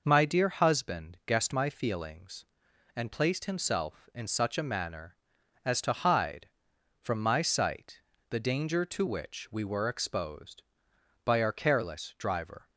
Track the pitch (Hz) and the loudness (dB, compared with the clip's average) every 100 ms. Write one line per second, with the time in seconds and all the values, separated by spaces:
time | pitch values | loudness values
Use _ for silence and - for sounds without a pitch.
0 | 147 147 151 175 190 - 165 156 - 87 | 6 6 6 4 2 4 4 4 -2 -8
1 | 80 90 - 113 - 131 143 - 123 90 | -8 -16 0 0 2 0 -2 -2 -2 -2
2 | 80 80 92 - - _ _ _ _ - | -6 -12 -16 -18 -18 _ _ _ _ -6
3 | 117 - 156 175 - 190 - 98 78 - | -6 0 0 2 -4 -4 0 0 -2 -8
4 | - 123 110 - 117 - 147 101 85 80 | -16 -10 -6 0 0 0 -2 -4 -4 -8
5 | 82 _ _ _ _ _ 135 123 - 123 | -14 _ _ _ _ _ -2 -2 0 0
6 | 180 151 80 - - _ _ _ _ _ | 4 4 2 -6 -16 _ _ _ _ _
7 | - 113 110 127 170 - 90 - - - | -4 0 2 2 2 0 0 -2 -14 -20
8 | _ _ _ 117 120 131 156 170 175 - | _ _ _ -2 0 0 0 -2 -2 -2
9 | 190 92 76 - - 107 101 101 113 - | -2 -2 -6 -12 -8 -4 -2 0 0 -2
10 | - 101 80 76 - - _ _ _ _ | -4 -2 -4 -8 -16 -20 _ _ _ _
11 | _ _ - 117 110 - 151 131 87 80 | _ _ 0 2 2 0 2 2 0 -8
12 | - _ 107 90 82 - _ | -12 _ -2 -2 -4 -14 _